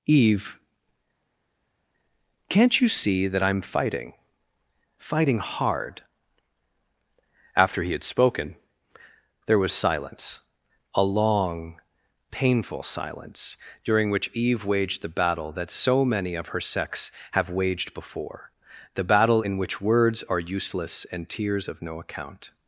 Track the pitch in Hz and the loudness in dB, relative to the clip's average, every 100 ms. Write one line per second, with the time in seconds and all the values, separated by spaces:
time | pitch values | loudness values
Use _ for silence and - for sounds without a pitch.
0 | - 151 110 104 - - _ _ _ _ | 6 6 6 4 -2 -18 _ _ _ _
1 | _ _ _ _ _ _ _ _ _ _ | _ _ _ _ _ _ _ _ _ _
2 | _ _ _ _ _ 196 240 - 240 - | _ _ _ _ _ 4 6 6 2 4
3 | 104 95 95 92 95 98 - 139 131 71 | 2 2 2 2 2 2 0 -2 -2 -4
4 | 60 - _ _ _ _ _ _ _ _ | -8 -18 _ _ _ _ _ _ _ _
5 | - 156 151 113 - - 123 76 55 - | -4 0 2 0 -2 -2 -2 -2 -6 -12
6 | _ _ _ _ _ _ _ _ _ _ | _ _ _ _ _ _ _ _ _ _
7 | _ _ _ _ _ - 92 - 87 76 | _ _ _ _ _ 2 2 2 -2 -2
8 | - - 127 - 76 - _ _ _ - | -2 2 2 2 -8 -10 _ _ _ -20
9 | - _ _ _ - 107 92 - 92 78 | -20 _ _ _ 2 2 2 0 0 -2
10 | 69 - - - _ _ _ _ _ - | -6 -12 -12 -14 _ _ _ _ _ 2
11 | 98 101 110 104 92 85 82 80 _ _ | 2 2 2 2 0 -4 -10 -16 _ _
12 | _ _ _ - 131 123 - 71 - - | _ _ _ -2 2 2 0 -8 -6 -6
13 | 76 - - - - - - - - 110 | -8 -10 -12 -10 -8 -10 -16 -10 0 2
14 | 107 101 - 117 120 120 98 101 95 - | 2 0 -2 -2 0 0 0 0 0 -4
15 | 85 87 87 82 78 85 87 - - 131 | -6 0 0 0 -4 -6 -4 0 2 2
16 | 131 107 92 85 82 92 - 98 78 - | 2 0 -2 -6 -6 -6 -4 -4 -4 -4
17 | - - - 95 87 90 92 90 - - | -6 -10 -2 -2 0 0 0 -2 -6 -10
18 | - 80 76 - - _ _ - - - | -10 -10 -10 -12 -18 _ _ -20 -10 -6
19 | 90 104 113 113 104 98 92 - 101 117 | 2 4 6 4 2 -2 -2 -2 2 4
20 | 117 113 - 90 85 95 - 92 82 - | 4 2 -2 -2 -2 -4 -2 -4 -4 -4
21 | - 90 82 - 104 101 92 82 82 80 | -4 -8 -6 -4 -2 -2 -4 -8 -8 -10
22 | - - 69 90 - _ | -10 -12 -12 -14 -20 _